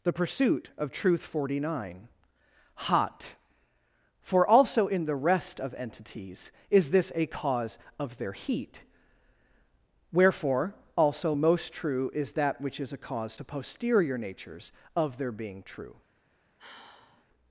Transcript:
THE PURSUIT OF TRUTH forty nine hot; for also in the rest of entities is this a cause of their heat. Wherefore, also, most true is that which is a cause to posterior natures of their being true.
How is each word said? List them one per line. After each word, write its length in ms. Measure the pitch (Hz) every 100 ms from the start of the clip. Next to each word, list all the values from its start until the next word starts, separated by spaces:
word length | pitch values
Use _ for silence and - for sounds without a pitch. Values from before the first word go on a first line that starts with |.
THE 100 | -
PURSUIT 580 | 165 175 - 262 143 - -
OF 140 | 151
TRUTH 320 | - 190 170
forty 460 | - 160 135 143 151
nine 380 | 151 98 90 113 _ _ _ _ _ _
hot; 640 | - - 170 107 - - - _ _ _ _ _ _ _ _
for 280 | - 185 180
also 400 | 233 262 - 196
in 180 | 185
the 100 | 156
rest 440 | 143 151 180 - -
of 160 | 131
entities 760 | 123 123 - 110 113 95 92 - _ _
is 180 | 196 147
this 220 | 185 -
a 140 | 165 160
cause 500 | - 147 123 113 - - -
of 180 | 139 120
their 140 | 104
heat. 540 | - - 196 - - - _ _ _ _ _ _ _ _ _ _ _ _
Wherefore, 640 | 170 185 - 143 127 185 - _ -
also, 380 | 147 143 165
most 400 | 147 160 170 -
true 360 | - 156 131 131
is 200 | 151 135
that 280 | - 143 -
which 180 | 139 -
is 140 | 131
a 40 | 139
cause 400 | - 127 110
to 100 | -
posterior 720 | 139 143 123 - 233 233 156 127
natures 560 | 104 92 - 82 - - - -
of 200 | 156 120
their 140 | 131
being 320 | 107 107 95
true. 320 | - - 67 - _ _ _ _ _ _ - - - - - _ _ _ _